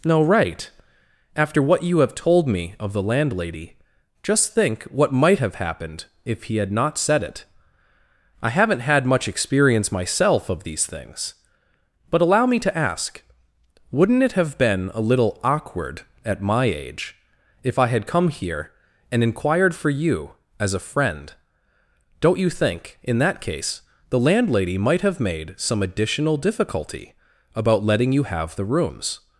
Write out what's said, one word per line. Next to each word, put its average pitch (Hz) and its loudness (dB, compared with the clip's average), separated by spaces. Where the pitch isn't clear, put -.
"No 160 4
right? 160 0
After 151 2
what 151 2
you 175 2
have 131 2
told 170 4
me 92 -2
of 101 -4
the 101 0
landlady, 95 -2
just - 0
think 143 0
what 139 0
might 160 4
have 107 -2
happened 82 -8
if 113 -6
he 110 -4
had 101 -2
not 127 -2
said 151 0
it! - -12
I 113 -4
haven't 185 2
had 139 2
much 127 2
experience 127 2
myself 110 0
of 87 -4
these 78 -6
things. - -12
But 170 2
allow 202 4
me 247 2
to 185 -2
ask - -4
wouldn't 208 4
it 254 0
have 165 -2
been 98 2
a 113 -4
little 113 2
awkward 90 -4
(at 98 -4
my 120 2
age) 73 -6
if 127 -2
I 127 2
had 117 -2
come 175 0
here 82 -6
and 120 0
inquired 160 2
for - -2
you 135 -2
as 98 0
a 90 -6
friend? 80 -4
Don't 180 4
you 185 2
think, - -4
in 120 0
that 156 0
case, - -8
the 127 0
landlady 123 2
might 131 0
have 160 0
made 82 -8
some 107 -2
additional 110 -2
difficulty - -4
about 110 2
letting 110 2
you 139 2
have 82 -6
the 98 -4
rooms?" 107 -4